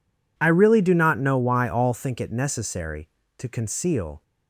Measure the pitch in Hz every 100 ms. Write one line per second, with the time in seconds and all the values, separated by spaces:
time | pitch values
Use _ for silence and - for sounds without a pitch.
0 | _ _ _ _ 160 170 214 226 180 175
1 | 160 151 135 135 120 123 123 104 123 120
2 | 139 120 107 113 139 - 104 95 80 76
3 | 78 _ _ _ 123 - 110 - 175 139
4 | 80 73 _ _